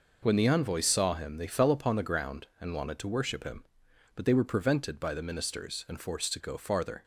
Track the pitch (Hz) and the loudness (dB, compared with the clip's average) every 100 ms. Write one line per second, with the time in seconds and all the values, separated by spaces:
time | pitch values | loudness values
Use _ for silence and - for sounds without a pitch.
0 | _ _ 117 104 113 160 120 82 - - | _ _ 2 4 4 4 2 0 2 4
1 | 92 82 76 78 85 - 135 143 123 110 | 2 0 -6 -6 -4 4 4 6 2 0
2 | 87 82 67 73 - _ 87 80 73 73 | 0 -2 -2 -8 -14 _ -6 -4 -4 -6
3 | 101 120 - 78 73 - - _ _ _ | -4 -2 -2 -4 -8 -10 -16 _ _ _
4 | _ - - 127 120 107 127 147 139 76 | _ -2 4 4 4 2 2 2 0 -6
5 | 82 76 85 82 - - - - - 87 | -4 -4 -4 -4 -6 -6 -10 -10 -10 -8
6 | - 82 - - - 69 - 98 82 - | -6 -4 -4 -4 -8 -10 -2 0 0 -6